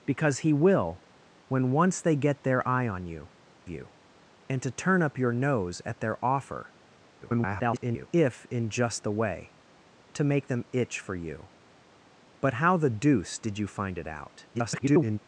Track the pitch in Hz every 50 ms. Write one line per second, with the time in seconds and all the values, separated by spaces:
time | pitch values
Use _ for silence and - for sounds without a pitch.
0 | _ - 135 - 160 147 135 - - 160 151 139 156 196 196 143 95 82 85 -
1 | - _ - - - - - - - - 135 131 127 127 131 151 175 190 175 -
2 | - 175 156 139 135 143 143 - - 135 127 127 - 127 127 127 127 117 98 90
3 | 92 85 82 78 - - _ - _ _ - _ _ 95 82 69 62 - _ _
4 | _ _ _ - _ _ _ _ - - 135 127 - 131 - - - 180 190 185
5 | 165 139 - 127 127 120 117 120 135 143 139 110 92 90 87 - - - 117 _
6 | - 110 107 - - 123 135 139 - - 76 62 55 - - - - _ - _
7 | - - _ _ - - 120 117 117 95 101 95 123 117 117 - - 123 117 -
8 | - - - 170 156 127 - - - - 123 120 117 107 104 120 120 117 - -
9 | - 110 104 104 113 104 85 78 80 - - - _ _ - - _ - - _
10 | - _ - - 151 143 143 143 - - 131 120 - - - 123 117 - - -
11 | - - 95 87 85 80 71 78 - - - - - - - - _ _ - -
12 | _ - - _ - - _ - - 135 117 117 160 175 185 175 156 135 113 104
13 | 139 147 143 104 82 - - - - 113 98 104 104 95 - - 101 95 90 87
14 | 80 82 78 73 71 - - - - - _ 117 120 107 - - - 139 147 180
15 | 135 110 107 104 _